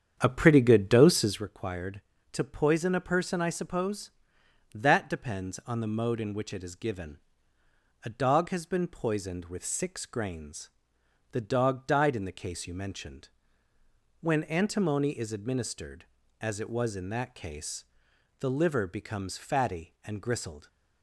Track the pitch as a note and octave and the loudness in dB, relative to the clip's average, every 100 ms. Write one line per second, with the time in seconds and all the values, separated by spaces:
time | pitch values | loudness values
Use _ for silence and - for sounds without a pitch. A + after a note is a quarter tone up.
0 | _ _ B2 - E3 D3 A#2+ A2 G2 A#2+ | _ _ 0 6 8 8 8 6 8 10
1 | D#3+ - G#2+ - G2+ - F#2 F2+ F#2 G2 | 10 8 -2 -2 -10 -8 -8 -6 -8 -10
2 | _ _ _ - - - D3 D#3+ F#3 F#3 | _ _ _ -6 -6 0 2 4 2 -2
3 | - F3+ F3 F3+ E3+ - E3+ F3+ F#3+ G3+ | 0 -2 0 -2 -2 -4 -4 -4 -4 -6
4 | - _ _ _ _ _ _ G#2+ C3 F3+ | -12 _ _ _ _ _ _ 0 4 4
5 | - - B2 G2 F#2+ - - A#2 A2 G#2+ | 2 -6 -4 -4 -6 -10 -6 -4 -2 -2
6 | A#2 A2+ G#2+ G#2 G#2+ G2+ F2+ F2 A2+ F#2 | -2 -2 -4 -6 -6 -8 -10 -6 -6 -6
7 | D#2+ D2+ _ _ _ _ _ _ _ _ | -10 -14 _ _ _ _ _ _ _ _
8 | A#2+ G#2+ C3 D3 F3 F#3 D#3+ F#3 F3 - | -14 -2 2 2 2 -6 -4 -2 -2 -4
9 | A#2 G#2+ F#2+ F2+ E2+ F2+ - - F#3 - | -2 -2 -4 -8 -8 -10 -6 -6 -6 -8
10 | - B2 G#2 D#2+ D2+ - - _ _ _ | -8 -6 -6 -6 -12 -16 -18 _ _ _
11 | _ _ _ B2+ G#2 C3 C3 C3 - C#3+ | _ _ _ -6 0 2 2 0 0 2
12 | D3+ A#2+ F#2+ - F#2+ F2 - F2 G2 F#2+ | 2 0 -6 -8 -10 -8 -10 -8 -8 -10
13 | D2+ C2+ - _ _ _ _ _ _ _ | -14 -16 -20 _ _ _ _ _ _ _
14 | _ _ E3 D#3 D#3+ D#3+ G#3 A3 F3 C#3+ | _ _ 0 0 0 0 2 2 2 2
15 | C#3+ C#3+ A2 G#2+ G#2 C3 A2 - D2 C#2 | 0 -2 -6 -6 -4 -4 -4 -8 -12 -14
16 | - _ _ _ A2 G#2 A2+ A#2 A#2+ G2+ | -20 _ _ _ -8 -6 -4 -2 -2 -4
17 | F#2 A2+ B2+ - E2+ D2+ - - _ _ | -6 -6 -6 -10 -12 -10 -10 -12 _ _
18 | _ _ _ _ C3+ C3+ E3+ C#3+ F#2+ G#2 | _ _ _ _ -4 0 2 0 -2 -6
19 | - G#2 F#2+ - - C#3+ A#2+ F2 D#2+ _ | -6 -6 -6 -10 -2 0 0 -4 -12 _
20 | - G#2 A#2 A#2 F2+ D2 - _ _ _ | -12 -8 -4 -4 -6 -14 -20 _ _ _